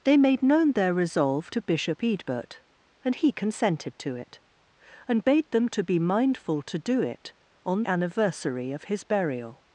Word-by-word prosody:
They 280 +2 +7
made 270 -2 +5
known 295 +3 +5
their 190 -7 +2
resolve 165 -4 0
to 235 - -3
Bishop 165 -3 -1
Eadbert, 180 - -3 0.4
and 255 -1 0
he 305 -5 +3
consented 205 -7 -2
to 135 -3 -6
it, 125 - -14 0.7
and 235 -3 +1
bade 300 +4 +4
them 230 +1 +3
to 205 -3 -2
be 175 -3 +1
mindful 190 - +1
to 175 - -6
do 240 - 0
it - - -6 0.3
on 185 +5 0
anniversary 175 - -1
of 145 - -9
his 205 0 -4
burial. 135 - -3
195 Hz, 165 wpm, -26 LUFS, 160-240 Hz, 0.7 s, They